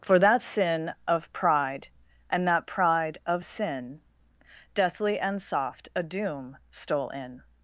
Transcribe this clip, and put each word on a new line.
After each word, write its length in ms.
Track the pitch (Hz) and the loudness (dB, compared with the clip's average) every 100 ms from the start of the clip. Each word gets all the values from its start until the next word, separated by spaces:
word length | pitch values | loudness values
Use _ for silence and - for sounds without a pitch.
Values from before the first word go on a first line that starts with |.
For 160 | - 185 | 4 6
that 240 | 196 247 | 6 4
sin 540 | - - 175 165 165 - - | 2 2 0 0 -4 -8 -2
of 240 | 170 - | -2 -2
pride 580 | - 180 147 139 139 - _ _ _ _ | -2 2 2 0 -6 -14 _ _ _ _
and 200 | 180 180 | 0 4
that 180 | 170 | 2
pride 540 | - - 175 165 160 156 - | 0 0 2 4 0 -4 -2
of 180 | 175 | -2
sin, 560 | - - 196 135 123 143 _ _ _ _ _ - _ | -2 -4 -4 -4 -8 -14 _ _ _ _ _ -20 _
Deathly 460 | - 180 - 208 208 | 0 0 0 -2 0
and 220 | 196 202 | -2 -4
soft, 480 | - 156 131 - - | -4 -2 -4 -8 -8
a 80 | 185 | -6
Doom 540 | 165 185 208 143 131 135 _ | -4 -4 -4 -6 -10 -18 _
stole 400 | - - 147 135 | -8 -2 -2 -2
in. 320 | 139 127 127 - _ | -8 -12 -14 -20 _